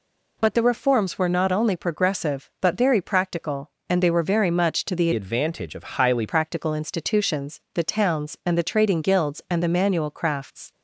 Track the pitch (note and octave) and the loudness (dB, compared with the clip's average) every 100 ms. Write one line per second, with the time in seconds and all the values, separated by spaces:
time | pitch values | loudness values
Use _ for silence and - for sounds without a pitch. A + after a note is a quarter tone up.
0 | _ _ _ _ A3 A#3 A#3 A#3 C#4 C4 | _ _ _ _ 0 2 2 2 2 2
1 | F#3+ - F3 F3+ F#3 F#3 A#3 F3+ F3+ D#3 | 0 -2 0 2 0 0 0 0 -4 0
2 | F#3 G3 D#3 C#3 - _ G#3 G3+ C4 A#3 | 0 0 -4 -4 -8 _ -2 2 2 2
3 | - F#3+ F#3+ E3+ - C#3 C#3+ _ _ F3+ | 0 -2 -2 -6 -4 -6 -8 _ _ 2
4 | F3 E3+ D#3+ G#3+ F#3+ F3 E3+ - - E3+ | 4 2 2 0 2 2 0 -2 -4 0
5 | E3 A2+ F#2+ A#2 D#3 - E2+ F2+ - - | 0 0 -2 -2 -2 -4 -8 -10 -10 0
6 | B2+ A#2+ A2 E3 D#3 D#3+ D#3 D3+ D#3 - | 2 2 0 -2 -2 -4 -2 -2 -4 -6
7 | - G#3 - D3 C#3 - _ - E3 - | -2 0 0 -4 -6 -12 _ -4 -4 0
8 | G3 D#3 D3+ - - E3+ E3 A3 G#3+ E3+ | 0 0 -4 -6 0 0 0 0 2 2
9 | D#3 F#3+ D3+ D3 _ E3+ E3+ F3 G3 F3 | 2 2 0 -4 _ -2 0 2 2 0
10 | D3+ - E3 C#3+ C3+ - - _ | -2 -2 -2 -2 -8 -18 -20 _